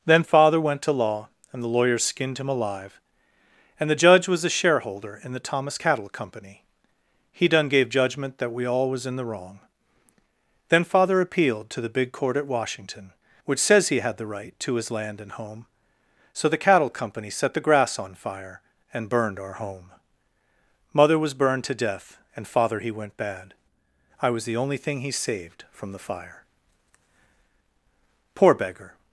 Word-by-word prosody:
Then 160 +1 +7
father 155 0 +6
went 145 -2 -1
to 155 - +1
law, 110 -5 -2 0.3
and 125 -2 -9
the 115 - -4
lawyers 120 0 +2
skinned 130 -1 -3
him 135 0 -7
alive, 100 -7 -5 0.8
and 155 - -2
the 155 - +3
judge 180 +4 +8
was 180 -2 0
a 175 - +1
shareholder 110 - 0
in 125 - -11
the 130 - -7
Thomas 140 +1 -5
Cattle 150 -12 0
Company 100 +1 -14 0.7
he 175 - +2
done 160 -3 +3
gave 135 -3 +4
judgment 130 +1 -1
that 125 -2 -4
we 125 +1 -5
all 130 +2 0
was 130 0 -5
in 125 - -6
the 130 - -6
wrong. 100 -4 -11 1.1
Then 165 +1 +5
father 185 +1 +3
appealed 130 - 0
to - - -9
the 115 -1 -5
big 125 +2 -2
Court 135 -2 -3
at 145 0 -3
Washington, 105 -5 -7 0.3
which 140 -1 -1
says 210 -3 +6
he - - 0
had - - -4
the 115 - -9
right 105 -1 -11
to 130 - -3
his 115 0 -4
land 105 -1 -7
and 100 -1 -16
home. 110 +1 -13 0.7
So 155 - 0
the 160 - 0
cattle 180 -5 +5
company 110 -2 -9
set 135 +7 -2
the 160 - -3
grass 150 -4 +4
on 95 -1 -11
fire 95 0 -12 0.3
and 115 -3 -7
burned 110 -4 -1
our 95 0 -11
home. 95 -3 -12 1.0
Mother 150 +2 +6
was 155 -2 -2
burned 130 -1 0
to - - -4
death, - - -6 0.2
and - - -11
father 115 -3 0
he 115 - -5
went 105 -2 -12
bad. 95 -2 -9 0.7
I 125 - +2
was 115 -2 -4
the 115 0 -5
only 135 +2 -3
thing 145 -3 -5
he 135 +1 -7
saved 85 -7 -5
from 100 -2 -13
the 95 - -13
fire." - - -12 1.9
"Poor - - +8
beggar - - -9
125 Hz, 180 wpm, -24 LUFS, 105-145 Hz, 1.9 s, judge